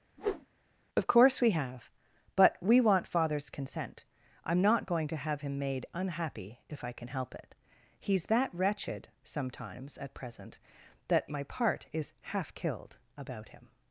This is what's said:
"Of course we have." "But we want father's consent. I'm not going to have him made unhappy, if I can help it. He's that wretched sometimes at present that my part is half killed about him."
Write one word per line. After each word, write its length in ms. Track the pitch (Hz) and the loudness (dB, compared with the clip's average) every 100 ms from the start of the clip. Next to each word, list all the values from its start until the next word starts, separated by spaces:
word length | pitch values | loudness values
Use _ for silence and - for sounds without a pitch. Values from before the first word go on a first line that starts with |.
| _ - 415 - - _ _ _ _ | _ -4 -4 -4 -14 _ _ _ _
"Of 140 | - - | -2 4
course 320 | 240 254 - | 6 6 6
we 120 | 240 | 4
have." 380 | 170 131 127 - _ _ _ _ - | 2 -2 -6 -16 _ _ _ _ 6
"But 220 | 190 - | 6 6
we 220 | - 247 | 4 6
want 260 | 226 190 - | 6 2 2
father's 400 | 170 160 151 - | 0 0 -2 -4
consent. 560 | - 135 165 127 - - _ _ _ | -6 -6 -6 -8 -12 -20 _ _ _
I'm 160 | - 175 | 0 4
not 280 | 196 233 185 | 4 2 0
going 200 | 170 151 | -2 -2
to 80 | 151 | -4
have 240 | 156 147 | -4 -4
him 180 | 147 139 | -4 -2
made 280 | 139 135 120 | -2 -4 -6
unhappy, 680 | 170 185 160 170 - 95 120 _ | -4 -4 -4 -6 -6 -10 -12 _
if 160 | 151 | -8
I 80 | 123 | -8
can 160 | - 120 | -8 -6
help 260 | 135 127 | -6 -6
it. 200 | - - - _ _ _ _ | -8 -14 -20 _ _ _ _
He's 280 | - 190 - | 0 0 2
that 280 | 226 - | 2 2
wretched 540 | 175 190 208 - 104 - _ | 0 0 0 -6 -6 -10 _
sometimes 720 | - - 131 - 107 107 135 - | -6 -4 -4 -6 -10 -10 -8 -8
at 180 | 143 | -8
present 440 | - 123 - 101 - _ - - - - | -8 -8 -8 -10 -16 _ -20 -20 -20 0
that 220 | 170 - | 0 2
my 140 | 147 | -8
part 420 | 139 - 233 - - | -6 0 0 0 -6
is 180 | 160 151 _ | -4 -4 _
half 340 | - 202 156 | -6 -4 -4
killed 440 | - 165 110 - - _ - | -4 -4 -4 -10 -20 _ -12
about 340 | 135 113 107 | -10 -10 -12
him." 200 | 85 - _ _ | -18 -20 _ _